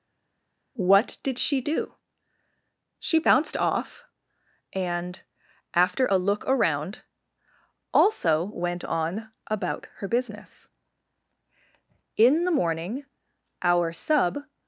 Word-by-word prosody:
What 195 +1 +4
did 265 -2 -2
she 270 0 +1
do? 300 +5 -2 1.1
She 325 - +2
bounced 310 -2 +3
off, 485 - -2 0.7
and, 180 -1 -3 0.5
after 180 +8 +2
a 190 - +4
look 200 +3 -1
around, 175 - 0 0.9
also 170 - +3
went 175 -1 -3
on 170 +7 -3 0.2
about 210 -4 -3
her 195 - -5
business. 225 -3 -4 1.5
In 270 +10 +5
the 360 - +1
morning 175 - -1 0.6
our 175 -2 +2
sub 285 - 0
195 Hz, 95 wpm, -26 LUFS, 175-260 Hz, 1.5 s, In